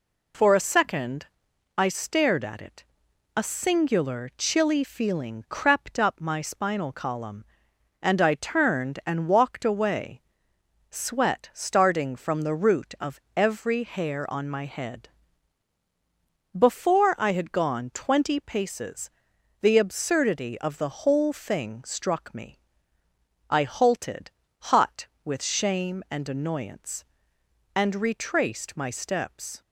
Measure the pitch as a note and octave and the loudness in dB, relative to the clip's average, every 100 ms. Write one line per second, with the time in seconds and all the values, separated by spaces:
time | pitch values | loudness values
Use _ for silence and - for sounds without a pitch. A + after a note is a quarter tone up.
0 | _ _ _ - G#3 G3 - F4 D#4 D#3+ | _ _ _ 2 6 6 4 2 2 -2
1 | B2 C#3 - _ _ _ _ - F#3+ - | -4 -6 -10 _ _ _ _ 0 0 0
2 | - D#4+ D4 D#3+ G#2+ A2+ - - _ _ | -2 2 2 2 -2 -10 -16 -20 _ _
3 | _ _ _ - - - F#4 F4 D4+ G3 | _ _ _ -6 -4 -4 0 2 2 2
4 | C3+ B2 B2 - - D#4+ D#4 D4+ C4+ - | 0 -4 -10 -6 0 2 2 2 -2 -4
5 | A3 F3 A#2+ A2 - - - C#4+ - - | -2 -2 -4 -10 -10 0 2 2 0 0
6 | G#3 _ D#3+ D#3 D3+ - G3+ G#3 D3+ - | 0 _ -4 -4 -6 -6 -4 -4 -6 -6
7 | C3+ A#2+ A2+ G#2 - _ _ _ _ _ | -6 -6 -8 -12 -18 _ _ _ _ _
8 | F#3 F#3+ E3 D3+ - D#4+ C#4+ C#3 C3 C#3+ | 0 4 4 2 -2 0 2 0 -2 -6
9 | - E3 D#3+ G3+ B3 - A3+ G3+ G#3+ D3 | -4 -2 4 4 4 0 -2 0 0 -2
10 | - - _ _ _ _ _ _ _ - | -6 -16 _ _ _ _ _ _ _ -10
11 | - A#3+ A3+ - - - - G3+ F#3+ E3+ | -6 0 0 0 -10 -12 0 4 4 4
12 | C3+ B2 - D#3 D#3 D#3 G#3+ E3 - - | -2 -6 -4 -2 -2 2 2 2 -2 -10
13 | C#3+ - _ - G#3+ G#3+ A#3 A#3 A#3 F#3+ | -10 -10 _ 0 0 0 -2 -2 -4 -4
14 | D#3+ C#3+ D3 C#3+ C#3+ C#3 C#3+ - A#2+ A#2+ | -4 -4 -6 -6 -6 -6 -8 -8 -10 -10
15 | - _ _ _ _ _ _ _ _ _ | -18 _ _ _ _ _ _ _ _ _
16 | _ _ _ _ _ F3+ B3 - F4 F#4+ | _ _ _ _ _ 4 4 4 2 4
17 | G4+ - G#3 F3+ E3+ - D#3 A#2+ B2 - | 4 2 0 0 -2 0 0 -2 -6 -8
18 | - C#4 C#4+ C#4+ - A3 G3 - G2+ - | 0 2 2 -4 -4 -4 -4 -6 -10 -10
19 | - _ _ _ _ _ G#3 A3 G3 - | -16 _ _ _ _ _ 4 6 4 -4
20 | - E4+ B3+ D3 A#2+ A#2 D#3 D3 D3 - | 0 2 2 0 -6 -4 -6 -4 -6 0
21 | - D4 D4+ - - F#3+ A2 A2+ - - | 4 4 2 -4 -4 -4 -4 -10 -12 -6
22 | - E3 - A#2 - _ _ _ _ _ | -2 -2 -4 -14 -14 _ _ _ _ _
23 | _ _ _ _ _ D3+ C#3+ - B3 A#3+ | _ _ _ _ _ 0 0 4 4 4
24 | - - - _ _ _ - A3+ C3 - | -4 -12 -14 _ _ _ 4 4 4 -2
25 | - _ - C3+ - - G#3 F#3 F3+ F#3 | -20 _ -8 -6 -4 -2 0 0 -4 -6
26 | - D3 C#3 C3+ D#3 D#3+ G2 - - - | -8 -6 -4 -4 -2 -4 -6 -12 -14 -14
27 | _ _ _ _ _ _ _ G3 G3+ G3 | _ _ _ _ _ _ _ 0 0 0
28 | A3+ A3 - E4+ F3 G#2 - - C3+ - | -2 -2 -2 0 0 -4 -12 -6 -6 -8
29 | - F3+ B2 _ - - _ | -4 -4 -4 _ -16 -16 _